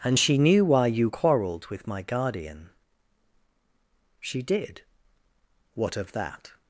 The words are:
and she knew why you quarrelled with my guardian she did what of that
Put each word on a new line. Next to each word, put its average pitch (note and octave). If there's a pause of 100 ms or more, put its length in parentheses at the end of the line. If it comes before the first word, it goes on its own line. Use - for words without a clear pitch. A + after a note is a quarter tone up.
and B2+
she C#3
knew E3+
why C3+
you A2+
quarrelled G#2
with -
my G2
guardian F2+ (1500)
she -
did F#3 (920)
what G#2+
of F#2+
that E2+ (180)